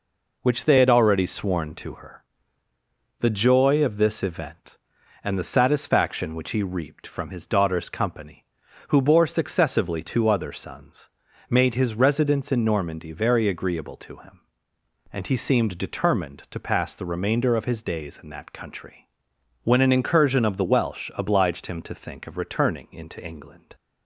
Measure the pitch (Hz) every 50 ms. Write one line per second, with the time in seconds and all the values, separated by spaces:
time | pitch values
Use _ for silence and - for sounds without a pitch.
0 | _ _ _ _ _ _ _ _ _ 127 120 - - - 139 131 127 123 120 123
1 | 113 107 101 95 92 87 - - - 101 92 85 80 76 76 - - 80 73 -
2 | - - - - _ _ _ _ _ _ _ _ _ _ _ _ _ _ _ _
3 | _ _ _ _ 120 117 107 98 113 127 127 131 131 139 147 156 147 120 104 101
4 | 107 107 - - - 92 85 85 78 71 - _ _ - _ _ _ _ _ _
5 | _ _ _ _ - 104 98 95 85 - - 135 123 131 147 143 - - - 104
6 | 87 80 - - 90 80 82 82 80 - - 107 101 92 90 90 78 - - _
7 | - - - - 82 73 92 87 - _ - 101 101 92 90 87 - - - -
8 | 110 90 - - 76 76 - _ _ _ _ _ _ _ _ - - _ - 143
9 | 131 143 156 170 170 147 - 170 151 - - - 165 143 - - 95 87 82 80
10 | 78 - - 120 110 110 104 92 78 71 - - - 78 67 71 73 69 _ -
11 | - _ _ _ _ _ _ _ _ _ 117 123 131 131 117 123 131 120 107 107
12 | 127 139 143 - 151 143 147 139 135 - 139 120 110 110 107 101 90 82 80 80
13 | - 78 80 82 110 120 123 117 110 101 90 82 95 92 87 80 76 71 - _
14 | - - 71 - - - - _ _ _ _ _ _ _ _ _ _ _ _ _
15 | _ - - 101 95 - 135 120 - - 135 120 117 107 92 87 98 - - -
16 | - 175 147 101 80 69 71 69 - _ - - - - 110 92 85 - - -
17 | 95 87 87 90 95 104 113 120 120 127 117 113 107 123 120 107 - 92 87 80
18 | 76 71 - - - 78 73 73 - - - - - 76 - - - - - -
19 | _ _ _ _ _ _ _ _ _ _ _ _ _ 117 120 127 135 131 131 131
20 | 120 - - 160 151 135 127 131 113 107 98 95 95 92 127 120 85 71 - -
21 | - - - - 98 98 104 98 95 90 82 - - - 90 85 - - 87 -
22 | - - 73 71 - - - 90 87 _ - - 147 120 82 67 65 _ - 80
23 | 80 80 - - 90 82 82 76 - - - - _ _ - _ _ _ _ _
24 | _